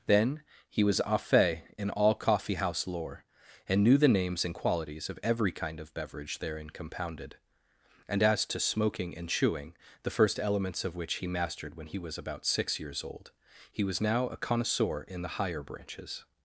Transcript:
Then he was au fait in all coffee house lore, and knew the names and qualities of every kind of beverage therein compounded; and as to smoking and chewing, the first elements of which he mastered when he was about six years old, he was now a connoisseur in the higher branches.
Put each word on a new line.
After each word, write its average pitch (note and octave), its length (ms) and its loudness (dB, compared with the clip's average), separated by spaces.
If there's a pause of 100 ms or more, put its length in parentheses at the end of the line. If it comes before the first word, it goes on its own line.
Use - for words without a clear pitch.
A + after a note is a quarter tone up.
Then A2 340 4 (280)
he - 140 2
was G2+ 220 4
au G#2+ 120 0
fait F2+ 460 4 (140)
in G2+ 120 -4
all G#2 260 4
coffee G#2 400 0
house F2 320 -2
lore, E2 360 -6 (440)
and G2+ 160 4
knew B2 140 8
the C#3+ 100 6
names F#2 360 2
and E2+ 100 -2
qualities D#2+ 560 -2
of F#2 120 -8
every A2+ 300 2
kind D#2 280 -6
of D#2 140 -12
beverage D2 440 -8
therein D#2 320 -6
compounded; D#2 640 -8 (720)
and G2+ 160 2
as G#2+ 220 4
to - 160 -6
smoking F2+ 560 -2
and E2+ 120 -8
chewing, D#2+ 480 0 (280)
the - 100 -4
first G#2+ 240 4
elements G2 460 -2
of F2 100 -4
which E2+ 200 -4
he F#2 120 -4
mastered E2+ 480 -4
when D#2 120 -10
he G2 120 -6
was E2+ 180 -6
about D2+ 300 -8
six - 320 -2
years D2 240 -6
old, - 300 -12 (400)
he G#2 120 0
was F#2+ 180 -2
now A#2 260 2
a - 80 -8
connoisseur A2 680 0
in F2+ 180 -8
the - 180 -6
higher F2 220 -2
branches. - 640 -12 (180)